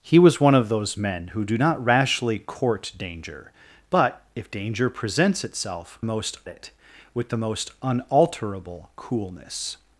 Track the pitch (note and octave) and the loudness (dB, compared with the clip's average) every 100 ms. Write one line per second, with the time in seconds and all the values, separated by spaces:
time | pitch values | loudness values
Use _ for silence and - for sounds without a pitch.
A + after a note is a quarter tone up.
0 | - E3 F3 - C#3+ C3+ G#2+ A2 G#2 - | 6 8 8 8 6 6 4 -2 -2 -4
1 | G2+ F2+ F2 A2 G#2 A2+ D3+ D#3 A#2+ B2+ | -4 -4 -6 -6 -2 0 0 0 4 4
2 | C3+ - A#2+ G#2+ - - B2+ G#2 - F2+ | 4 0 -2 -2 -6 -4 -2 -2 -6 -12
3 | F#2+ E2+ D#2+ C#2+ - _ - _ _ F#3 | -12 -10 -14 -16 -20 _ -20 _ _ 2
4 | B2+ - _ - - G2+ G#2 A2 B2+ - | 2 0 _ -12 -10 -8 -6 -2 -2 -2
5 | A2 A2 F#3+ F#3 - - G#2 F2 - - | -4 2 2 2 -6 -8 -8 -8 -12 -10
6 | A2+ A2 G#2 - - - - _ _ - | -6 -4 -6 -10 -16 -18 -20 _ _ -20
7 | - A#2+ A#2+ A#2 A2 G#2 - _ C3 B2 | -10 -8 -4 -4 -4 -4 -8 _ -2 -2
8 | - C#3 E3+ - G#2+ F#2+ F2+ F2 - - | 2 4 4 0 -8 -8 -12 -16 -16 -20
9 | - A#2+ F#2+ E2+ - - - - _ | -6 -6 -6 -12 -14 -10 -10 -12 _